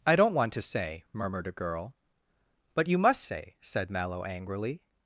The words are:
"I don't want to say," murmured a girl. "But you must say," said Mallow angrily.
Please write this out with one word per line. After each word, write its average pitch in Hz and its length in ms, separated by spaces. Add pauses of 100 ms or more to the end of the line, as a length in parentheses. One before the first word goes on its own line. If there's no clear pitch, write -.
"I 160 100
don't 202 180
want 120 200
to 117 80
say," 85 520
murmured 95 340
a 92 40
girl. 87 420 (800)
"But 165 140
you 175 100
must 220 260
say," - 380
said 95 280
Mallow 90 340
angrily. 98 580 (240)